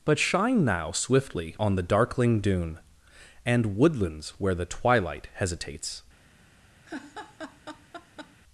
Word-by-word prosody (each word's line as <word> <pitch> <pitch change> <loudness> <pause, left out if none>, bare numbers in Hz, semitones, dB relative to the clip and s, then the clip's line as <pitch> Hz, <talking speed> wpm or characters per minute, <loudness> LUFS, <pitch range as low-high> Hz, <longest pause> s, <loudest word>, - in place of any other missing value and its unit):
But 150 -1 +3
shine 235 - +3
thou 85 -9 -1
swiftly 120 -10 0
on 105 -2 +1
the 95 - -1
darkling 120 +3 +2
dune 90 -5 -2 0.7
And 120 -4 +1
woodlands 100 - +1
where 95 -1 -2
the 90 0 -5
twilight 115 +2 0
hesitates. 90 -6 -6
100 Hz, 100 wpm, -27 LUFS, 90-125 Hz, 0.7 s, But